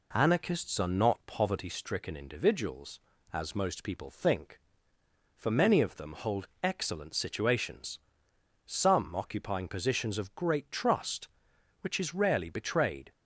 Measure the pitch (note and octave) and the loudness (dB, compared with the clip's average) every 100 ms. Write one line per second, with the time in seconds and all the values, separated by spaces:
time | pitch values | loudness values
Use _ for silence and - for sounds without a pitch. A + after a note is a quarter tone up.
0 | _ G#2 D3 F3 - F3 - - F2+ F#2 | _ 4 4 4 0 -6 -4 -2 0 4
1 | A#2 - - - G#2 G2 F2+ - - G2 | 4 4 -6 0 0 0 -4 -10 -6 -6
2 | - D2+ C#2 D#2 E3+ F#3+ G2+ C2 D2 - | -6 -10 -10 2 2 2 -4 -6 -14 -16
3 | _ _ _ E2 D#2 G2 F#2+ - - F2 | _ _ _ -6 -4 -2 -2 -4 -8 -8
4 | C#2 - F3+ F#2+ - - _ _ _ _ | -10 0 2 2 -2 -20 _ _ _ _
5 | _ _ _ _ A2+ A#2 G#3+ G3 G2+ - | _ _ _ _ 0 4 6 6 4 -2
6 | D2+ E2+ A2+ G2+ F#2 _ F#3 - - D#2+ | -12 -6 -4 -4 -6 _ -4 -2 -4 -6
7 | D2+ - F#2 - A2 B2 - - - - | -6 -6 -6 0 2 2 -2 -8 -12 -12
8 | _ _ _ _ _ _ - - F#3+ F3+ | _ _ _ _ _ _ -10 2 6 4
9 | D#2+ F2 - G#2 - F#2+ F#2 G2 A2+ B2+ | 2 -6 -4 -6 -4 -4 -4 -2 0 0
10 | A2+ G2+ G2 - F3 D3 - - B3 - | -2 -2 -6 -4 0 0 -2 -2 2 2
11 | - - - _ _ _ _ _ F#3+ - | 0 -8 -10 _ _ _ _ _ -6 -4
12 | E3+ F3+ G3+ B2 E2+ - - E3+ B2+ C#2 | -4 0 2 2 0 -6 -2 2 2 -2
13 | - _ | -14 _